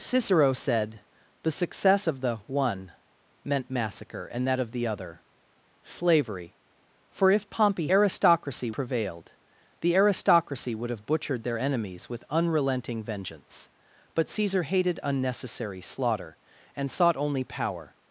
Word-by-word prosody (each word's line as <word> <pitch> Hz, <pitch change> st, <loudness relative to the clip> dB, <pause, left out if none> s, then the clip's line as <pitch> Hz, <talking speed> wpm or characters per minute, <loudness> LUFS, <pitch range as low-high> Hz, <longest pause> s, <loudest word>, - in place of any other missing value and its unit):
Cicero 190 Hz, -, +4 dB
said, 110 Hz, -4 st, -1 dB, 0.4 s
"The 160 Hz, -, +1 dB
success 190 Hz, +4 st, +2 dB
of 135 Hz, -5 st, -1 dB
the 120 Hz, -3 st, 0 dB
one 120 Hz, -10 st, -1 dB, 0.5 s
meant 140 Hz, -2 st, -2 dB
massacre, 120 Hz, -5 st, -5 dB
and 125 Hz, +2 st, -3 dB
that 130 Hz, 0 st, +2 dB
of 120 Hz, -3 st, -2 dB
the 120 Hz, -1 st, -2 dB
other 110 Hz, -2 st, -6 dB, 0.6 s
slavery," 120 Hz, -, 0 dB, 0.6 s
for 190 Hz, -, +4 dB
if 205 Hz, +1 st, +2 dB
Pompey 200 Hz, -7 st, +2 dB
aristocracy 170 Hz, -, +3 dB
prevailed, 110 Hz, -8 st, -4 dB, 0.5 s
the 175 Hz, +1 st, +2 dB
aristocracy 170 Hz, -, +3 dB
would 120 Hz, +2 st, -5 dB
have 110 Hz, -3 st, -6 dB
butchered 150 Hz, -5 st, -1 dB
their 115 Hz, 0 st, -2 dB
enemies 115 Hz, -9 st, -3 dB
with 120 Hz, 0 st, -8 dB
unrelenting 135 Hz, -8 st, 0 dB
vengeance; 105 Hz, -3 st, -9 dB, 0.4 s
but 165 Hz, -1 st, +1 dB
Caesar 195 Hz, -3 st, 0 dB
hated 180 Hz, -1 st, +1 dB
unnecessary 125 Hz, -7 st, -3 dB
slaughter, 110 Hz, -7 st, -3 dB, 0.4 s
and 140 Hz, -1 st, -3 dB
sought 170 Hz, -2 st, +4 dB
only 140 Hz, -2 st, -1 dB
power. -, -, -5 dB
135 Hz, 130 wpm, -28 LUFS, 115-170 Hz, 0.6 s, Cicero